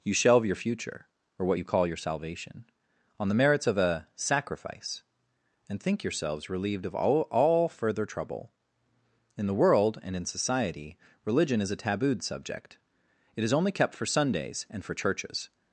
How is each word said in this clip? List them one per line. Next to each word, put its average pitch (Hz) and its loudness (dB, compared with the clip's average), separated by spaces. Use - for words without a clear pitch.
You 101 0
shelve 120 6
your 92 0
future, - -6
or 95 0
what 90 4
you 87 -4
call 90 4
your 82 -4
salvation, 82 -8
on 101 0
the 98 2
merits 139 4
of 104 2
a 87 2
Sacrifice, - -4
and 101 -8
think 196 -2
yourselves 78 -4
relieved 95 -2
of 87 -6
all 135 2
all 165 4
further 107 -2
trouble. 76 -8
In 104 -2
the 98 0
world, 110 4
and 92 -8
in 92 -6
society, 85 -4
religion 127 2
is 98 -2
a 98 -2
tabooed 107 -2
subject - -10
it 110 -2
is 113 2
only 180 2
kept - 2
for 117 -6
Sundays 95 -2
and 101 -8
for - -6
churches. - -4